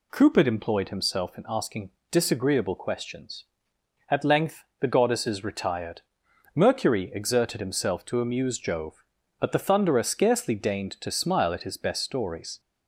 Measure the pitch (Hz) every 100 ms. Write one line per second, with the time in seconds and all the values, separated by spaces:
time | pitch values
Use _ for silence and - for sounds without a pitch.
0 | _ - 294 220 135 110 - 104 95 98
1 | - 95 90 - 104 110 - 113 98 _
2 | _ 170 - 135 131 139 95 90 - 95
3 | - 82 78 - - _ _ _ _ _
4 | _ 139 143 147 160 - _ _ 135 131
5 | 120 117 120 101 101 - 95 87 85 85
6 | _ _ _ _ _ - 214 262 165 107
7 | 90 101 104 123 117 - 98 - 107 87
8 | - 120 120 123 131 117 - 85 78 _
9 | _ _ _ _ 110 143 - 202 185 127
10 | 107 - 202 247 - 104 104 98 98 -
11 | - - 165 180 87 85 95 - 95 -
12 | - 135 98 82 - - _ _